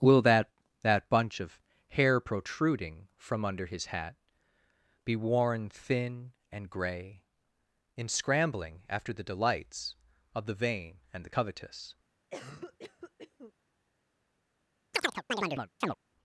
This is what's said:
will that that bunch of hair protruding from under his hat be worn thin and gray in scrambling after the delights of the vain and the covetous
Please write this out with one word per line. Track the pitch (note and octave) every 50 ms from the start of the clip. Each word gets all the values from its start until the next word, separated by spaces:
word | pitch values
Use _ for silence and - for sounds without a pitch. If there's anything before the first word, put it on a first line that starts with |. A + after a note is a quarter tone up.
will | B2+ C3 C3+ C3 A2+
that | A#2+ A2+ A2+ G#2+ _ _ _ _ _ _ _
that | - A2 G#2 G2 - _
bunch | - A2+ A#2 A2 - -
of | F#2+ F2 - _ _ _ _ _ _
hair | _ - - C#3 C3+ C3 B2
protruding | - - A2+ G2 - - - - D#3 D#3+ D3 A#2 F2+ D#2+ D#2 E2 F#2 _ _
from | _ - - A#2+ A2 G#2+
under | G2+ F#2+ F2+ F#2+
his | F2 F#2 F2 -
hat | - - F2 D#2+ E2 - _ _ _ _ _ _ _ _ _ _ _ _ _ _ _ _ _ _
be | - A#2
worn | A2 A2 A2+ A#2+ B2 A#2+ A#2+ A#2 A2+ G#2+
thin | G2 - - - - C3 B2 B2 B2 B2 B2 B2 B2+ _ _ _ _
and | - G#2 G2+ F#2
gray | - F#2+ F2+ F2+ F2+ F2+ F#2 F#2+ G2 F#2 _ _ _ _ _ _ _ _ _ _ _ _ _ _ _
in | - A#2
scrambling | A2+ - - - - C3+ D3+ E3 D#3+ B2 G2 E2+ D#2+ D#2+ F#2 - -
after | G2 G#2 - -
the | A2 - F#2+
delights | - F#2+ F#2 A2 A#2+ A2 D#2 - - - - - - - _ _ _ _ _ _ _ _
of | A2+ G#2+
the | A2 G#2
vain | G2 A#2+ A#2+ A2+ G2 E2+ E2 F#2 - _ _ -
and | F#2 E2+
the | -
covetous | - C3+ A#2 G2+ - - - - - - - - - _ _ _ _ _ _ _ - - C3+ B2+ - - - F4 _ _ - - _ _ - - _ _ - _ _ _ C4+ G#3+ _ _ _ _ _ _ _ _ _ _ _ _ _ _ _ _ _ _ _ _ _ _ _ _ _ _ _ _ - G#4+ - D#4 - - - - - - G3+ E3+ C#3+ - A2 F#2 _ _ A#3 - G3+ _ _ _ _ _